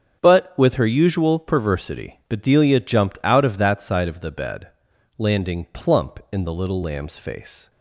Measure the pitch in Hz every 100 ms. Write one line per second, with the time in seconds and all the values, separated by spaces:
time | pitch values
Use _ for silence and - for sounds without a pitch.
0 | _ _ 175 185 - - 131 127 113 127
1 | 175 170 160 160 - 147 107 90 - 64
2 | 50 _ _ 107 131 143 147 131 - 117
3 | 98 - 98 131 139 98 101 101 - 92
4 | 87 82 82 76 64 50 - _ _ _
5 | _ - 107 104 90 87 82 - - 139
6 | 69 - - 98 85 82 92 95 85 71
7 | 73 - - - - - - _